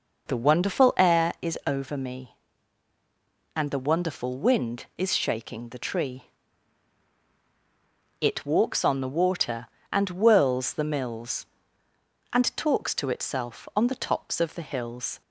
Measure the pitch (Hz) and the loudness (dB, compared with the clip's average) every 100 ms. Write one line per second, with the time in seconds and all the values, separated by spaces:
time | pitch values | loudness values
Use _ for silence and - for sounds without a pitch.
0 | _ _ - 127 131 160 185 - 262 - | _ _ -4 2 4 4 2 4 4 6
1 | 180 170 165 - 165 165 - 139 135 139 | 4 4 2 -2 -6 -4 -2 -4 -4 -4
2 | 131 127 131 _ _ _ _ _ _ _ | -4 -8 -12 _ _ _ _ _ _ _
3 | _ _ _ _ _ - 147 139 131 165 | _ _ _ _ _ -4 -2 -2 0 0
4 | 165 - 127 127 190 254 117 120 - - | 0 -4 -4 0 2 2 0 -6 -12 -6
5 | 190 - - 113 - 113 120 123 - 190 | -4 -2 -2 -4 -6 -12 -10 -10 -4 -2
6 | 139 127 _ _ _ _ _ _ _ _ | -4 -6 _ _ _ _ _ _ _ _
7 | _ _ _ _ _ _ _ _ _ _ | _ _ _ _ _ _ _ _ _ _
8 | _ _ 151 - 139 165 233 - 156 139 | _ _ -2 -2 0 2 2 0 0 0
9 | 131 147 180 185 - 117 131 _ _ 196 | -2 0 0 0 -4 -6 -8 _ _ -2
10 | 190 180 226 208 135 127 127 - 151 147 | -2 4 6 8 6 2 -2 -2 -2 -2
11 | 123 113 127 - - _ _ _ _ _ | -4 -6 -8 -10 -10 _ _ _ _ _
12 | _ _ _ 247 247 - 311 277 - - | _ _ _ 0 0 0 0 0 -2 -4
13 | 131 - - 135 120 - - - 240 - | -4 -4 -4 -4 -6 -10 -6 0 0 -2
14 | - - _ - 165 - 156 131 120 123 | -2 -2 _ -2 -2 -4 -6 -4 -4 -6
15 | - - _ | -8 -10 _